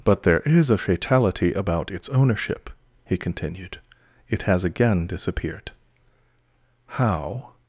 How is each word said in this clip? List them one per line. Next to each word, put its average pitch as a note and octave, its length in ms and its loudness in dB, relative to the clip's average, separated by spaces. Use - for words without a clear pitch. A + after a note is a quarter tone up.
"But G2+ 200 2
there E2 160 4
is D#3 320 2
a G#2 80 4
fatality F#2+ 720 0
about F2+ 380 -2
its F2+ 180 -10
ownership," - 640 0
he F#2 140 -2
continued; F2+ 640 -8
"it - 140 -2
has F#2 200 2
again F2+ 440 2
disappeared." - 640 -6
"How?" G2+ 680 -2